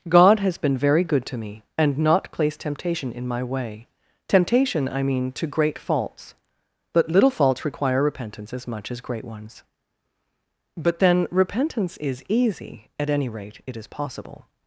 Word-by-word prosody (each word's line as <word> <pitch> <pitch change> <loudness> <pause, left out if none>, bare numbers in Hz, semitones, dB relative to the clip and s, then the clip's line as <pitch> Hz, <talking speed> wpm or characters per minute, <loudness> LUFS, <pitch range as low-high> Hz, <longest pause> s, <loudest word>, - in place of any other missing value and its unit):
"God 180 +5 +9
has 190 -3 -1
been 135 -2 0
very 145 +6 +4
good 145 -7 0
to 125 - -6
me, 110 -1 -9
and 145 -3 +2
not 155 +4 +3
placed 150 -1 -2
temptation 150 -2 -4
in 125 +1 -7
my 125 0 -3
way; 120 -3 -6 0.4
temptation, 190 - +3
I 135 +1 -3
mean, 130 -1 -1
to 165 - -3
great 155 0 0
faults. - - -4 0.6
But 165 -1 +3
little 195 +11 +6
faults 135 - +1
require 135 -3 0
repentance 110 -7 -4
as 125 0 -8
much 110 -4 -7
as 125 -1 -6
great 125 -3 -7
ones." 110 -2 -13 1.1
"But 170 0 0
then 180 -1 +4
repentance 195 - 0
is 135 -3 -5
easy; 205 - -1
at 145 0 -2
any 145 -3 0
rate 105 -2 -11
it 130 - -9
is 110 -1 -10
possible." 145 -3 -9
145 Hz, 170 wpm, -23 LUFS, 125-170 Hz, 1.1 s, God